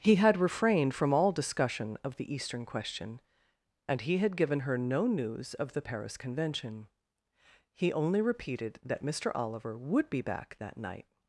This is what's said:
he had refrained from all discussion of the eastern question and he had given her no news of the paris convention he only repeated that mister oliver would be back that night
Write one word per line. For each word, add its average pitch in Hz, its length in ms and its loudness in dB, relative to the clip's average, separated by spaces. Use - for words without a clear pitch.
he 214 120 10
had 208 220 6
refrained 180 580 4
from 143 180 2
all 180 180 6
discussion 127 720 -2
of 131 120 -6
the - 180 -6
eastern 123 320 -6
question 110 560 -8
and 127 140 0
he 160 160 0
had 196 180 0
given 147 260 2
her 131 140 0
no 127 300 0
news 131 480 -2
of 135 200 -6
the 147 80 -2
paris 110 360 -8
convention 123 720 -6
he 175 220 0
only 170 260 2
repeated 135 640 -4
that 127 240 -4
mister 147 320 -2
oliver 113 420 -4
would 185 320 0
be 135 120 0
back - 360 -6
that 107 200 -10
night 101 260 -8